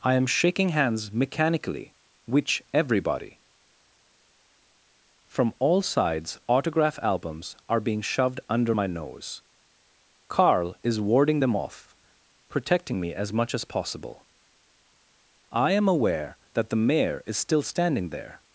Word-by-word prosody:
I 130 0 +4
am 130 0 +3
shaking 175 +8 +3
hands 120 - 0
mechanically 155 +6 -1 0.3
which 140 +5 +1
everybody. 130 -9 0 1.9
From 115 -4 0
all 170 +9 +4
sides 80 - -1
autograph 155 +4 +2
albums 85 -2 -3
are 115 -1 +1
being 105 0 -2
shoved 130 +4 0
under 115 0 +1
my 105 -3 +1
nose. 85 -5 -8 0.9
Carl 90 +1 +3
is 115 -2 0
warding 140 +8 +3
them 125 -5 +2
off, - - -7 0.5
protecting 175 - -1
me 85 -1 -5
as 100 +1 -5
much 120 +2 -1
as - - -2
possible. - - -7 1.2
I - - +2
am 205 0 +3
aware 80 - +1 0.2
that - - 0
the - - -1
mayor 120 +8 +2
is 110 0 -4
still 155 -2 +2
standing 155 - -1
there. - - -11
120 Hz, 125 wpm, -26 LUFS, 105-155 Hz, 1.9 s, I